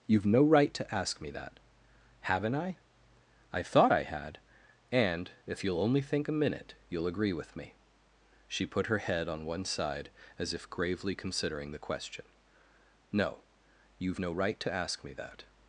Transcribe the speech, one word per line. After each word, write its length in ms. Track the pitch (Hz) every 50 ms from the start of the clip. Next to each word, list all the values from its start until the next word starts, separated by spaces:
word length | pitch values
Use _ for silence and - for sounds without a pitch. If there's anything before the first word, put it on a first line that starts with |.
| _
"You've 180 | - 110 104 95
no 180 | 101 107 127 147
right 300 | 151 160 147 143 - -
to 220 | - 127 - 117
ask 260 | 98 87 - - -
me 80 | 80 73
that." 300 | 71 - 67 - - - - _ _ - - _ - - - - - _
"Haven't 340 | - - 92 95 101 110 131
I? 240 | 147 170 185 175 - _ _ _ _ - _ - - _ _ _ _ _ _ -
I 80 | 90
thought 320 | 87 - - 139 196 254
I 140 | - 78 69
had; 340 | - 78 73 71 76 - - _ _ - - - - _ _ _ _
and, 400 | - 127 113 92 85 85 90 - - - _
if 200 | - 92 - -
you'll 160 | 98 90 82
only 200 | 95 113 131 139
think 280 | 135 - 151 143 147 -
a 140 | 156 151
minute, 340 | 147 123 71 - - - - - - _
you'll 200 | 87 82 82 90
agree 240 | 87 98 107 101
with 240 | 90 - - - -
me." 180 | 82 73 - - _ _ _ _ _ _ _ _ _ _ _ _ _ _
She 180 | _ - - 95
put 220 | - - 104 95
her 120 | - 110 101
head 280 | - - 92 85 82
on 180 | 82 80 78 78
one 200 | 78 82 92 95
side 460 | - - - 82 73 69 73 71 - _ - - - - -
as 140 | 90 82
if 180 | 85 80 - -
gravely 460 | - - 87 87 92 87 - 98 92
considering 560 | - - 95 - - - 82 76 73 71 73
the 100 | 76 73
question. 440 | - - 76 67 - - - - - - _ _ _ _ _ - - _ _ _ _ _ _ _ _ _
"No. 320 | - 104 95 71 - - - _ _ _ _ _ _ _ - _ _ _
You've 220 | 92 92 87 98
no 120 | 92 87
right 300 | 85 87 95 104 107 _
to 140 | - - 90
ask 320 | 92 87 80 - - -
me 80 | 71 65
that." 320 | - - - - - - - _ _ _